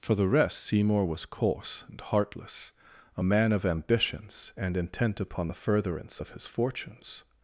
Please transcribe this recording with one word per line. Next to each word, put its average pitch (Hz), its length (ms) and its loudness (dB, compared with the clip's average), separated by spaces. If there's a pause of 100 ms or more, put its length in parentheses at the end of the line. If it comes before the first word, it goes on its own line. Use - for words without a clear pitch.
For 113 140 2
the 98 120 4
rest, 113 320 4
Seymour 104 460 4
was 80 200 -2
coarse - 640 -2
and - 120 -16
heartless, - 720 -4 (440)
a - 80 -2
man 107 320 4
of 101 120 0
ambitions, - 920 0
and 92 200 -2
intent 98 440 -2
upon 87 280 -2
the 82 60 -4
furtherance 98 680 -2
of 76 120 -10
his - 160 -12
fortunes. - 760 -6 (180)